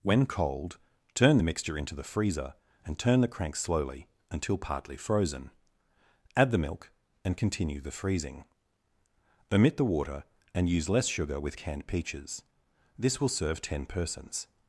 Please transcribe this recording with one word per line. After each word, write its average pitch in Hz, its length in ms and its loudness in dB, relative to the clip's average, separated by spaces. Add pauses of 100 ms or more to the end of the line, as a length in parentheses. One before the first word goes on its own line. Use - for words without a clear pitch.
When 110 220 6
cold, 78 520 -4 (360)
turn 147 240 8
the 98 80 6
mixture 80 340 -2
into 76 160 -6
the 71 100 -10
freezer 78 500 -4 (320)
and 78 120 -6
turn 123 220 4
the 123 80 4
crank 78 280 -6
slowly 69 520 -2 (240)
until - 260 -2
partly 69 380 -8
frozen; 78 560 -2 (840)
add 127 160 4
the 110 60 2
milk, 78 340 -4 (340)
and 90 100 0
continue 78 460 -2
the 73 100 -10
freezing. 76 540 -4 (1040)
Omit 107 240 6
the 143 80 0
water 73 400 -2 (300)
and 90 160 2
use 82 180 2
less 110 200 2
sugar 71 320 -4
with 73 180 -6
canned 73 280 -8
peaches. - 580 -6 (540)
This 127 220 0
will 139 80 0
serve 82 320 -2
ten 71 260 -6
persons. - 600 -6 (220)